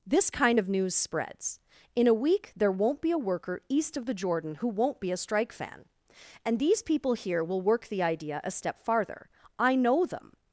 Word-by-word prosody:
This 375 Hz, +7 st, +4 dB
kind 235 Hz, -1 st, +4 dB
of 200 Hz, -3 st, +2 dB
news 190 Hz, -2 st, 0 dB
spreads. -, -, -2 dB, 0.4 s
In 240 Hz, 0 st, +5 dB
a 235 Hz, -, +8 dB
week 345 Hz, -, +1 dB
there 205 Hz, -2 st, +3 dB
won't 220 Hz, +9 st, 0 dB
be 330 Hz, -, +1 dB
a 340 Hz, -, +2 dB
worker 180 Hz, -, -3 dB
east 305 Hz, +2 st, 0 dB
of 265 Hz, -, -5 dB
the 260 Hz, -, -2 dB
Jordan 170 Hz, -6 st, -3 dB
who 235 Hz, -, -3 dB
won't 240 Hz, +4 st, -1 dB
be 185 Hz, -2 st, -3 dB
a 180 Hz, -, -1 dB
strike 210 Hz, +5 st, -1 dB
fan. -, -, -11 dB, 0.6 s
And 230 Hz, 0 st, +1 dB
these 410 Hz, -, +3 dB
people 295 Hz, -, +1 dB
here 185 Hz, -7 st, -2 dB
will 185 Hz, +3 st, -2 dB
work 220 Hz, +5 st, +2 dB
the 195 Hz, -4 st, -3 dB
idea 155 Hz, -3 st, -2 dB
a 185 Hz, -, -4 dB
step -, -, -5 dB
farther. 225 Hz, -4 st, -2 dB, 0.3 s
I 250 Hz, +3 st, +4 dB
know 260 Hz, +7 st, +4 dB
them. -, -, -11 dB
225 Hz, 210 wpm, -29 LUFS, 185-270 Hz, 0.6 s, a